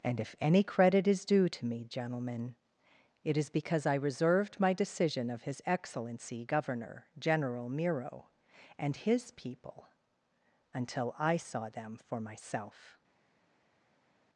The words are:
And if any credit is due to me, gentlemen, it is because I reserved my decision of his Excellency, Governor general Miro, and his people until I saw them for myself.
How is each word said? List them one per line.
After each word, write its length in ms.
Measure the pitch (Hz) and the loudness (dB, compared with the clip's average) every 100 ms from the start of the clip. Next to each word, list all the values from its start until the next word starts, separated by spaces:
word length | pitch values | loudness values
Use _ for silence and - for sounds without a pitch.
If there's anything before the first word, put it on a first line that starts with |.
And 160 | 123 120 | -2 -2
if 160 | 110 - | -4 -2
any 220 | 147 185 | 4 6
credit 440 | 202 - 185 196 190 | 4 6 6 6 4
is 180 | 190 | 2
due 220 | - 202 175 | 4 4 4
to 160 | - | 0
me, 200 | 120 117 117 | -6 -6 -8
gentlemen, 680 | 131 120 120 123 120 120 120 _ _ _ _ _ _ | -8 -6 -6 -4 -4 -6 -10 _ _ _ _ _ _
it 120 | 160 147 | 0 0
is 140 | 147 | 0
because 360 | 156 - 160 147 | -2 0 0 2
I 100 | 143 | 2
reserved 640 | 143 127 160 185 202 - | 0 2 4 4 2 2
my 120 | 190 | 2
decision 580 | 185 196 - 165 135 120 | 2 -2 2 0 2 -4
of 120 | 120 | -4
his 200 | - 135 - | -6 -6 -2
Excellency, 800 | 180 - 139 117 117 - 120 120 | -2 -2 -8 -8 -10 -10 -10 -2
Governor 600 | 151 143 123 117 123 _ - | -2 -2 -6 -6 -14 _ -4
general 500 | 160 160 135 120 120 | 0 2 2 -4 -4
Miro, 600 | 143 175 147 123 64 - _ _ - - - | -2 0 -2 -6 -12 -20 _ _ -20 -20 -4
and 180 | 147 | -4
his 360 | 139 214 247 - | -2 0 0 -2
people 560 | - 123 131 - - - _ _ _ _ _ _ _ _ | -14 -12 -12 -16 -18 -20 _ _ _ _ _ _ _ _
until 420 | 131 120 - 123 - | -6 -4 -2 -4 0
I 200 | 156 170 | 0 0
saw 320 | - 120 110 | -2 -6 -6
them 300 | 117 110 113 _ | -10 -12 -14 _
for 140 | 120 | -6
myself. 800 | 107 107 - 120 101 - - - _ _ _ _ _ _ _ _ _ _ _ _ _ | -6 -10 -8 -8 -8 -16 -20 -20 _ _ _ _ _ _ _ _ _ _ _ _ _